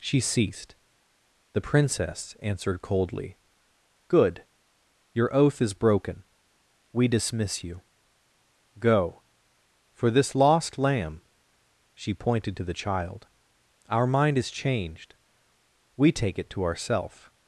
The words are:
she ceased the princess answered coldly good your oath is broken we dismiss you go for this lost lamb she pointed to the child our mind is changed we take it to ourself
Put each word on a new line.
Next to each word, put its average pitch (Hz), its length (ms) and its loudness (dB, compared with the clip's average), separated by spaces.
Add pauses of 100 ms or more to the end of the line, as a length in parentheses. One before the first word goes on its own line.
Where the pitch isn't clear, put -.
she - 160 0
ceased - 560 -2 (760)
the 104 80 -2
princess - 800 -2
answered 98 400 -4
coldly 95 560 -4 (680)
good 104 380 2 (680)
your 120 220 0
oath 143 260 4
is 110 120 0
broken 98 500 2 (720)
we 120 160 2
dismiss 110 560 -2
you 87 160 -12 (960)
go 104 440 2 (680)
for - 180 0
this 127 260 2
lost 147 420 4
lamb 113 440 -2 (720)
she - 200 -6
pointed 110 420 -4
to - 80 -10
the 87 160 -8
child 95 480 -6 (600)
our 113 180 0
mind 139 300 2
is 120 140 -2
changed 95 680 -6 (800)
we 151 160 4
take 98 260 -2
it 90 120 -8
to 98 120 -4
ourself 87 680 -4 (140)